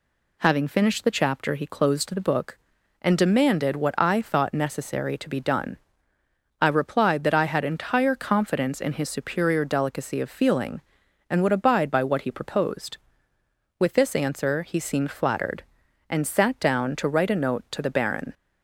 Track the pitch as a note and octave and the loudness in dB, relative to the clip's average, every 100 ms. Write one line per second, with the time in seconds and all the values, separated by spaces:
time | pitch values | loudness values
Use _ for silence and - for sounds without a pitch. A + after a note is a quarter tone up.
0 | _ _ _ _ E3 D3 D3 G3 G#3+ - | _ _ _ _ 2 2 2 2 2 2
1 | A#3 - C#3+ C3+ - D3 C#3+ - D3 C#3+ | -2 0 -2 -2 -6 -6 -8 0 0 0
2 | - F#3 F#3+ C3+ - - _ _ _ _ | -4 -4 -2 -2 -4 -14 _ _ _ _
3 | - F3 F3+ A3 C#4+ F3+ C#3 C#3+ D3 - | 0 4 4 4 4 2 0 0 -2 2
4 | E3+ G#3 A3+ D3 C#3 D3+ D3+ - - C3+ | 2 0 0 0 0 0 -2 -4 -6 -4
5 | C3+ C#3 - C#3 C3 C3+ - - _ _ | -4 -6 -6 -4 0 -2 -2 -12 _ _
6 | _ _ _ _ _ _ D#3 D3+ D3 - | _ _ _ _ _ _ 2 2 0 2
7 | G#3 D3+ D3+ D#3 D#3 D3+ C#3+ D#3+ - B3+ | 2 4 2 2 2 0 -2 -6 -2 0
8 | C4 C4 - G#3 G#3 - C3 - - D3+ | 2 0 0 0 2 -2 -2 -2 -6 -4
9 | D3 - - - E3+ D#3+ C#3+ C#3+ C3+ - | -6 -6 -6 -2 0 0 0 0 0 -4
10 | - C3+ B2+ - C4 C#3+ A2 E3 _ _ | -8 -6 -6 0 2 2 -2 -10 _ _
11 | _ _ _ F3 F#3+ G3 C4 A3+ D3 C3 | _ _ _ 0 2 2 2 2 2 0
12 | C3 C3+ B2+ - - G#3 F3 - - - | 0 -2 -2 -8 -4 -2 -2 -4 -12 -18
13 | _ _ _ _ _ _ _ _ F3+ - | _ _ _ _ _ _ _ _ 2 2
14 | C4+ D#3+ C#3 C#3 C#3 D3 F3 E3 - C#3+ | 2 0 -2 -2 -2 -2 -4 -6 -2 -2
15 | C#3+ - D3 A2+ - - - _ _ _ | -4 -2 -2 0 -4 -8 -14 _ _ _
16 | _ D#3+ D3 - G#3 C4 D3+ B2+ B2+ D3+ | _ -4 0 2 2 2 0 0 -2 -2
17 | D3 D#3 F#3 G3+ C3 B2 _ - C#3 C#3 | 0 0 2 0 0 -2 _ -6 -2 -2
18 | A2 - - - _ _ | -2 -4 -8 -16 _ _